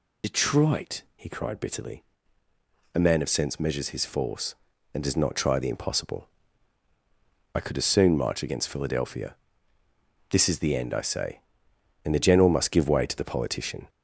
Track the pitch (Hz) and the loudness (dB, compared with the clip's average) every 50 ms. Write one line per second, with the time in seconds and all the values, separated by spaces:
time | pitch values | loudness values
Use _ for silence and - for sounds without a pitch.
0 | _ _ _ _ - - - - - - - 147 151 156 120 80 - _ - - | _ _ _ _ -8 -6 -2 -2 -2 2 4 4 4 4 2 0 -4 _ -12 -14
1 | _ _ _ _ - - - - - - - - - - - - 57 58 55 - | _ _ _ _ -14 -12 -8 -6 -6 -6 -4 -6 -6 -6 -6 -8 -10 -10 -12 -14
2 | _ _ _ _ _ _ _ _ _ _ _ _ _ _ _ _ _ _ _ 87 | _ _ _ _ _ _ _ _ _ _ _ _ _ _ _ _ _ _ _ 2
3 | 87 85 82 80 73 - - - 76 71 - - 78 78 69 71 67 - - - | 4 4 4 4 0 -2 -2 -2 -2 -2 -4 -4 -4 -2 -2 -2 -6 -6 -6 -8
4 | - - - 73 65 58 52 - - - - _ _ _ _ _ _ _ - 73 | -8 -4 -4 -4 -4 -4 -6 -8 -10 -10 -10 _ _ _ _ _ _ _ -8 -4
5 | 71 69 67 78 76 65 - - - 73 65 67 64 64 58 - - - - - | -4 -2 0 0 0 0 -2 -2 0 0 0 0 -2 -4 -6 -4 -6 -4 -4 -4
6 | - - 50 50 - _ _ _ _ _ _ _ _ _ _ _ _ _ _ _ | -6 -6 -10 -10 -12 _ _ _ _ _ _ _ _ _ _ _ _ _ _ _
7 | _ _ _ _ _ _ _ _ _ _ _ - - - 69 65 - - - 101 | _ _ _ _ _ _ _ _ _ _ _ -6 -6 -4 -6 -4 -2 2 4 6
8 | 95 92 82 71 64 55 - - - 64 67 58 - - - 69 69 64 64 62 | 6 6 6 4 0 -2 -4 -4 -6 -6 -4 -6 -6 -6 -6 -6 -4 -2 -2 -4
9 | 62 - - 57 50 - - _ _ _ _ _ _ _ _ _ _ _ _ _ | -4 -4 -6 -10 -10 -10 -12 _ _ _ _ _ _ _ _ _ _ _ _ _
10 | _ _ _ _ _ _ - 95 - - 85 - 85 76 71 62 62 60 53 53 | _ _ _ _ _ _ 2 2 2 2 0 0 0 0 0 -2 -2 -4 -4 -4
11 | - - - - 50 50 - _ _ _ _ _ _ _ _ _ _ _ _ _ | -4 -4 -6 -6 -6 -6 -8 _ _ _ _ _ _ _ _ _ _ _ _ _
12 | _ 78 76 73 - 92 90 92 92 90 82 - - - - 87 71 71 73 67 | _ 0 0 4 6 6 8 8 8 6 6 2 0 4 2 2 4 4 2 2
13 | 65 - - - - - - 67 58 - - - - - - - 82 - _ _ | 2 -2 -4 -6 -6 -4 -4 -4 -4 -4 -6 -6 -6 -8 -10 -10 -14 -16 _ _